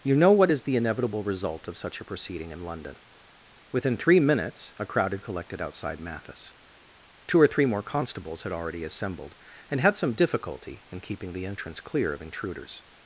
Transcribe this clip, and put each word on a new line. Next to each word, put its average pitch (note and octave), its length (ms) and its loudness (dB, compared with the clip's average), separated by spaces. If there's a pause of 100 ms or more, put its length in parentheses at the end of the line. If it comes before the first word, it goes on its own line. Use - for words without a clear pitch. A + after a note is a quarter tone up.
You C#3 120 4
know E3+ 160 8
what G3 180 8
is D3 140 2
the C3 140 2
inevitable A2+ 460 0
result F#2 440 -2
of E2+ 100 -10
such - 240 -8
a - 40 -12
proceeding E2+ 480 -6
in E2+ 120 -10
London. D#2+ 320 -10 (760)
Within B2 260 0
three F3+ 220 6
minutes C3+ 580 0
a G#2+ 80 -4
crowd G2 260 0
had F#2+ 120 -6
collected F2+ 360 -8
outside D#2+ 400 -6
Mathis'. - 540 -12 (720)
Two E3+ 160 6
or D3 60 10
three C#3+ 180 4
more G#2 160 2
constables F2+ 640 -6
had F#2 100 -4
already E2 300 -4
assembled, D#2 500 -6 (380)
and C3+ 100 0
had G3 160 4
some C#3 160 0
difficulty E2+ 800 -2
in F2+ 100 -8
keeping F#2+ 320 -8
the F#2 140 -6
entrance F#2+ 320 -8
clear G2+ 340 -2
of D2 80 -8
intruders. - 640 -10 (220)